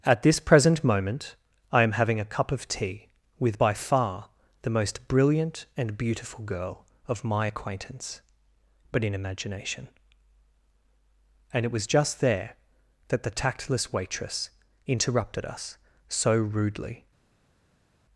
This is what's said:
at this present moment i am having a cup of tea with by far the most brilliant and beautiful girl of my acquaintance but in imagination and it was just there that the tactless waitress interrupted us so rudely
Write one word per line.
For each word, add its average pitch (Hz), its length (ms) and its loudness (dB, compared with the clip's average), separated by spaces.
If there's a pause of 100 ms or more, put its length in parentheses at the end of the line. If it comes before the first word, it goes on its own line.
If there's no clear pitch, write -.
at 123 200 4
this 160 160 6
present 160 440 6
moment 104 520 0 (360)
i 123 120 6
am 110 80 4
having 110 280 0
a 104 60 -4
cup - 260 -2
of 135 160 -6
tea 101 420 -8 (280)
with 117 220 0
by 107 160 4
far 101 560 -2 (320)
the - 80 -4
most 110 400 0
brilliant 151 640 2
and 110 220 -4
beautiful 117 480 -4
girl 92 400 -8 (240)
of 117 160 -4
my 107 220 0
acquaintance - 760 -8 (720)
but 113 120 0
in 101 100 -2
imagination 98 760 -8 (1700)
and 120 100 0
it 120 80 -2
was 110 140 -2
just - 360 2
there 107 340 0 (540)
that 123 120 0
the 117 80 -4
tactless - 640 -4
waitress - 560 -6 (380)
interrupted 120 580 0
us - 320 -12 (320)
so - 260 2
rudely 107 680 -2 (1120)